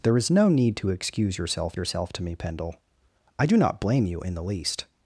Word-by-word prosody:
'There 115 +1 +4
is 120 +6 +2
no 205 +3 +7
need 125 - +4
to 105 - -2
excuse 95 +1 -2
yourself 85 -1 -3
yourself 90 +1 -4
to 95 - -6
me, 85 -1 -6
Pendle. 85 -1 -8 0.6
I 145 - +4
do 230 - +5
not 205 - +3
blame 120 -4 +2
you 85 -1 -6
in 90 -1 -6
the 85 - -8
least.' 90 -4 -3
95 Hz, 225 wpm, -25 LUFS, 85-115 Hz, 0.6 s, no